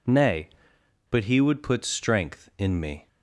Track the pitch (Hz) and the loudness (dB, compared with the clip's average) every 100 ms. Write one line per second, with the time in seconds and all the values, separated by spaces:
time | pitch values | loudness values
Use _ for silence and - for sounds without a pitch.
0 | - 135 135 82 80 _ _ _ _ _ | 2 2 2 0 -8 _ _ _ _ _
1 | _ 123 101 131 143 143 - 123 - - | _ -2 2 2 2 0 -2 -4 -2 -6
2 | - 110 78 - - - 98 90 78 73 | 0 0 -2 -10 -20 -4 -2 -2 -4 -10
3 | _ _ | _ _